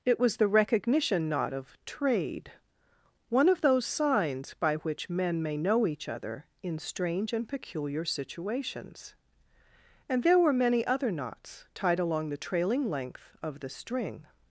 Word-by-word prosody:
It 245 -2 +3
was 245 -3 +3
the 215 - +5
recognition 215 - +3
knot 145 -3 -1
of 135 +1 -8
Trade, 275 -4 -1 0.8
one 260 +6 +5
of 370 -1 +5
those 260 -4 +5
signs 195 - 0
by 155 -2 +1
which 155 +1 -5
men 175 -2 -1
may 150 -1 -3
know 215 +9 +3
each 150 -3 -4
other 115 +6 -7 0.2
in 170 -4 -4
strange 180 +6 -3
and 230 0 -1
peculiar 155 - -5
situations. 175 - -5 1.0
And 250 -2 +1
there 360 +1 +7
were 320 -5 +6
many 240 -2 +3
other 255 -2 +1
knots 140 -9 -8
tied 180 -2 +1
along 160 -3 -1
the 145 - -4
trailing 195 - 0
length 135 -4 -7
of 150 -3 -6
the 135 - -8
string. 250 - -6
185 Hz, 155 wpm, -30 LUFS, 155-245 Hz, 1.0 s, there